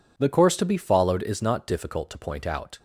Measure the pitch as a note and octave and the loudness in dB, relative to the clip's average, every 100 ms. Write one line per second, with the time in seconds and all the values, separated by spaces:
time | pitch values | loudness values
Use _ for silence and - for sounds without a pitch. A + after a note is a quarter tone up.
0 | _ _ C3+ E3 F3+ F3 F#3 G3 - F#2+ | _ _ 0 6 4 4 -2 -2 2 2
1 | F#2 F#2 - G2+ A2 A#2+ - F2 - E2 | 4 0 -2 -2 -2 -2 -4 -6 -4 -8
2 | D2+ - - D2 E2+ D2 - - | -8 -12 -10 -8 -6 -6 -10 -20